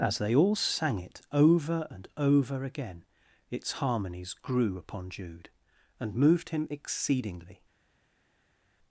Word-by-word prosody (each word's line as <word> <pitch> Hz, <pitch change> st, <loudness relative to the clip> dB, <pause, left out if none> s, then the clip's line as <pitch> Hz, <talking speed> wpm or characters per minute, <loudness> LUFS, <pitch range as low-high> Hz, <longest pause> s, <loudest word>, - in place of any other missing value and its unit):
As -, -, +1 dB
they 105 Hz, +2 st, -1 dB
all 185 Hz, +11 st, +6 dB
sang 155 Hz, -, +1 dB
it 90 Hz, 0 st, -12 dB
over 160 Hz, +2 st, +4 dB
and 95 Hz, -1 st, -15 dB
over 140 Hz, -2 st, +2 dB
again 120 Hz, -, -8 dB, 0.5 s
its -, -, -4 dB
harmonies 95 Hz, -8 st, -3 dB
grew 120 Hz, -7 st, -1 dB
upon 90 Hz, 0 st, -10 dB
Jude, 85 Hz, -2 st, -12 dB, 0.5 s
and 110 Hz, -, -5 dB
moved 155 Hz, +8 st, +4 dB
him 155 Hz, -1 st, -2 dB
exceedingly. 105 Hz, -11 st, -3 dB
125 Hz, 120 wpm, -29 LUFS, 95-145 Hz, 0.5 s, all